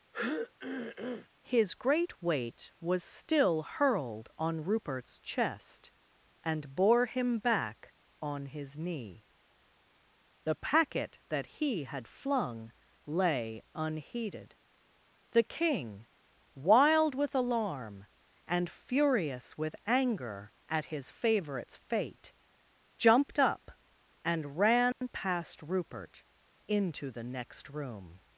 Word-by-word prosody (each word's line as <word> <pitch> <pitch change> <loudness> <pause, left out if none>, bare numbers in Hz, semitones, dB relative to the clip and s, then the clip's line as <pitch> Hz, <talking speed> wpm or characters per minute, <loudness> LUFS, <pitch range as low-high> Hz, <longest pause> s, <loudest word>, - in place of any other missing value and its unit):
His 225 -6 +3
great 295 - +1
weight 135 -9 -2
was 180 +1 0
still 235 - +3
hurled 140 - 0
on 160 0 -1
Rupert's 155 - -3
chest, - - -3 0.5
and 155 -4 -3
bore 230 +7 +6
him 245 0 0
back 210 - 0 0.3
on 145 -2 -4
his 145 0 -9
knee. 150 - -7 1.2
The 155 -1 +1
packet 320 0 +2
that - - -4
he 250 - 0
had 135 -4 -8
flung 120 - -2 0.3
lay 145 -10 0
unheeded. 155 +8 -5 0.8
The 230 -1 +7
king, 215 - -1 0.5
wild 280 - +7
with 280 0 -1
alarm 185 - -1 0.4
and 175 0 +1
furious 235 - +1
with 155 0 -3
anger 200 - 0 0.2
at 155 -1 0
his 145 -4 -6
favorite's 185 - 0
fate, - - -4 0.7
jumped 245 +6 +6
up 275 - +3 0.5
and 160 -3 -2
ran 245 +4 +4
past 180 -5 -3
Rupert 180 +3 -5 0.4
into 180 -10 -1
the 115 0 -9
next 125 0 -7
room. 110 - -9
170 Hz, 100 wpm, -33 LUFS, -, 1.2 s, The